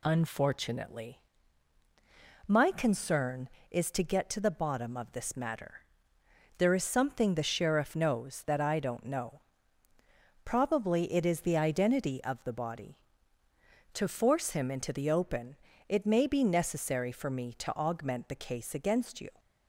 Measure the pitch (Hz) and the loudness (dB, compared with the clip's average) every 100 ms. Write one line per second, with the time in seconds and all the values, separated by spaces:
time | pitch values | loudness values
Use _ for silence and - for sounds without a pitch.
0 | 156 165 165 - 143 135 - 123 - 117 | 2 2 2 2 0 0 -4 -6 -8 -10
1 | 113 - _ _ _ _ _ _ _ _ | -12 -16 _ _ _ _ _ _ _ _
2 | _ - - - - 214 330 381 240 190 | _ -20 -20 -18 2 6 6 4 2 2
3 | - 156 127 127 131 - - 175 165 - | 2 0 0 -4 -10 -14 -4 -2 0 -2
4 | 175 190 - 214 208 160 156 131 117 123 | 0 0 0 0 -2 0 -2 -2 -4 -6
5 | 117 123 - - 120 113 - - _ _ | -8 -8 -8 -6 -6 -8 -12 -18 _ _
6 | _ _ _ _ _ - 175 185 - 247 | _ _ _ _ _ 2 4 4 2 2
7 | 277 - 214 165 151 - 165 156 143 160 | 0 2 2 2 0 0 2 2 0 0
8 | 160 117 131 - - 147 147 156 139 120 | 2 0 -4 -8 -2 0 2 0 -2 -6
9 | 120 135 120 139 _ _ _ _ _ _ | -6 -6 -6 -12 _ _ _ _ _ _
10 | _ _ _ _ - 240 285 302 190 170 | _ _ _ _ 0 2 4 2 2 0
11 | 175 175 170 165 175 160 156 156 208 262 | 2 2 2 0 0 2 2 4 4 2
12 | 151 131 - 131 - 117 117 117 104 143 | 0 -4 -6 -6 -6 -6 -6 -8 -14 -20
13 | _ _ _ _ _ _ _ - _ - | _ _ _ _ _ _ _ -20 _ -4
14 | 202 - 233 311 - 160 127 135 - 139 | -4 2 4 4 0 -2 -4 -4 -6 -4
15 | 147 160 175 123 120 143 - - _ 202 | 0 0 0 -6 -8 -18 -20 -20 _ 0
16 | 202 220 285 277 233 175 165 - - 127 | 2 2 4 2 4 2 0 -6 -4 -2
17 | 123 - 143 131 120 113 - - 156 170 | -2 -6 -6 -4 -6 -8 -8 -2 -2 -2
18 | 143 123 - 135 - 120 - 143 196 233 | -4 -4 -6 -12 -8 -8 -6 -4 0 0
19 | 240 - - _ _ _ | -2 -10 -14 _ _ _